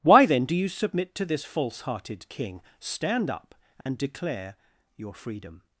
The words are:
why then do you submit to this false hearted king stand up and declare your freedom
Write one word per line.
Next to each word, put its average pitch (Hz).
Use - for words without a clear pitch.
why 220
then 131
do 160
you 185
submit 185
to 196
this 156
false 135
hearted 107
king 92
stand 196
up -
and 131
declare 131
your 104
freedom 95